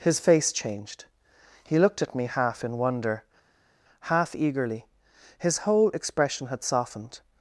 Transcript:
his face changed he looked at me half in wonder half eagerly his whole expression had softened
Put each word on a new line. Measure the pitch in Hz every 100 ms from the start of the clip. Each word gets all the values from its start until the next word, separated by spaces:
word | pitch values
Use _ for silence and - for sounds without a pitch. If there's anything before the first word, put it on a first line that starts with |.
his | 170 156
face | - 160 -
changed | - 117 104 107 - - _ _ _ _ -
he | - 160
looked | 196 -
at | 151
me | 131
half | 123 139 120 -
in | 120 120
wonder | 127 123 113 107 _ _ _ _ _ _ _ _
half | - 165 170
eagerly | - 151 135 120 110 - _ _ _ - _
his | 175 160 -
whole | 214 220
expression | - - - 143 - 127
had | 127
softened | - 127 120 110 113 - _ _